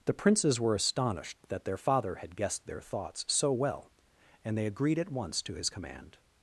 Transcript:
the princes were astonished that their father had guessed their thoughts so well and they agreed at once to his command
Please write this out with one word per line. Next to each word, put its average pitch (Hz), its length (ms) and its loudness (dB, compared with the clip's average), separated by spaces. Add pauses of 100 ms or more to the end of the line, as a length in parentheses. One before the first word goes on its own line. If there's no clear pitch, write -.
the 135 80 2
princes 170 460 6
were 113 160 4
astonished 101 640 0 (120)
that - 160 -4
their 95 120 -2
father 127 380 2
had - 200 -12
guessed - 300 -4
their - 160 -8
thoughts - 460 -8
so - 260 2
well 120 380 -2 (520)
and 110 140 0
they 107 80 2
agreed 139 340 0
at 170 120 -4
once 113 320 -4
to 98 100 -10
his - 160 -4
command - 500 -10 (260)